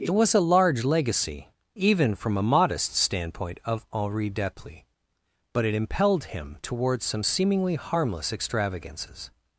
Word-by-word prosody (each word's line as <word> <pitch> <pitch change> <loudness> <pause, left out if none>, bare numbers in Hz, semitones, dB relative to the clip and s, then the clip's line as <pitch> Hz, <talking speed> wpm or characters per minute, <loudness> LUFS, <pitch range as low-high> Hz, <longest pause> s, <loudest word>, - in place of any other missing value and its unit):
"It 180 - -1
was 225 +1 +5
a 215 - +7
large 175 - +4
legacy, 115 - 0 0.3
even 185 - +3
from 105 0 -3
a 100 - -1
modest 110 +4 +2
standpoint 85 0 -1
of 115 -1 -4
Henri 105 0 -3
Deplis, 100 -2 -7 0.7
but 120 - +1
it 110 -1 0
impelled 180 - +1
him 75 -4 -11
towards 125 -1 -2
some 105 -1 -2
seemingly 185 - +1
harmless 125 - -2
extravagances. 100 -6 -5
115 Hz, 140 wpm, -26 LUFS, 100-170 Hz, 0.7 s, a